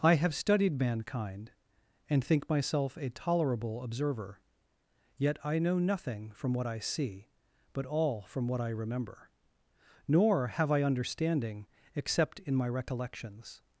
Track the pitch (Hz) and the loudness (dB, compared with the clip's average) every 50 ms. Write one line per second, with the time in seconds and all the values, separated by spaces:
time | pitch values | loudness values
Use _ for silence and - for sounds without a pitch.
0 | - 160 175 143 160 175 147 - - - - 196 202 190 151 127 127 123 117 113 | 6 6 4 6 4 0 0 0 2 2 4 4 4 2 2 2 0 0 0 -2
1 | 110 - - 123 110 98 95 98 110 110 _ _ _ _ _ _ _ _ _ _ | -4 -4 -6 -6 -4 -6 -8 -10 -12 -14 _ _ _ _ _ _ _ _ _ _
2 | _ _ 151 139 127 - 165 143 - - 156 147 139 - - 147 139 135 - - | _ _ 2 2 4 4 0 0 2 0 0 0 0 0 -2 -2 -2 -2 -4 -6
3 | 147 127 - - - 175 175 175 160 135 123 110 113 113 110 120 131 117 113 120 | -8 -8 -8 -4 -2 0 2 2 2 2 0 -2 -2 -6 -6 -6 -6 -6 -4 -2
4 | 147 147 135 110 98 98 101 _ _ _ _ _ _ _ _ _ _ _ _ _ | -2 -2 -2 -4 -8 -10 -12 _ _ _ _ _ _ _ _ _ _ _ _ _
5 | _ _ _ - 135 147 147 - - 151 156 165 165 175 185 180 180 185 202 185 | _ _ _ 0 0 0 0 -2 -4 -2 0 0 2 2 2 2 2 0 0 -2
6 | - - 110 104 107 110 107 - - 127 123 123 123 120 113 113 - - - - | -2 -6 -6 -6 -8 -12 -10 -4 -2 0 0 0 0 -2 -4 -4 -6 -6 -4 -4
7 | 143 110 95 95 - _ _ _ _ _ _ _ _ _ _ 135 135 127 151 156 | -4 -4 -4 -10 -16 _ _ _ _ _ _ _ _ _ _ -6 -6 -2 0 2
8 | 160 147 117 107 98 - - 135 120 120 127 120 120 117 113 110 113 110 120 127 | 2 2 0 -2 -8 -6 -4 -2 0 0 0 0 -2 -2 -2 -2 -2 -2 -2 -2
9 | 120 - - - - _ _ _ _ _ _ _ _ _ _ _ _ - - - | -4 -6 -8 -16 -20 _ _ _ _ _ _ _ _ _ _ _ _ -20 -20 -12
10 | _ - 143 165 208 220 202 143 123 120 - - 160 143 147 143 143 139 135 123 | _ 4 6 6 6 6 4 4 2 0 0 0 2 4 4 4 4 2 2 0
11 | 123 - - - 160 165 170 147 117 113 104 104 101 _ _ _ _ - _ 151 | 0 -4 -2 -2 0 2 2 0 0 -2 -6 -8 -12 _ _ _ _ -8 _ -6
12 | - - - - 160 - - - - 147 135 131 123 123 120 127 127 - 131 117 | -4 0 2 2 2 2 0 -12 -4 0 0 2 2 0 -2 -4 -4 -4 -4 -4
13 | - 123 - - - 107 101 107 117 - - - _ _ _ _ | -4 -6 -8 -12 -12 -12 -12 -14 -16 -18 -18 -20 _ _ _ _